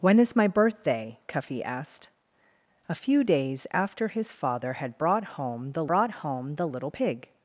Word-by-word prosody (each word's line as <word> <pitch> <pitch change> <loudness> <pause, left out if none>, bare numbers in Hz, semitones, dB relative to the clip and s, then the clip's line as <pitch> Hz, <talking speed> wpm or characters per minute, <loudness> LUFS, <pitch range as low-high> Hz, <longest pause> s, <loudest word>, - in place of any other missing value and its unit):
When 195 +4 +8
is 240 0 +5
my 220 -3 +7
birthday?" 205 - +2
Cuffy 135 -4 -4
asked, 130 +5 -8 0.8
a - - -2
few 280 +1 +3
days 135 - +1
after 195 +4 0
his 220 +1 -4
father 125 -1 -2
had 125 -2 -7
brought 195 +7 +1
home 130 0 -6
the 165 +1 -1
brought 205 +7 +2
home 140 0 -5
the 175 -1 0
little 135 -1 -5
pig. 255 - -3
155 Hz, 170 wpm, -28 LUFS, 130-215 Hz, 0.8 s, When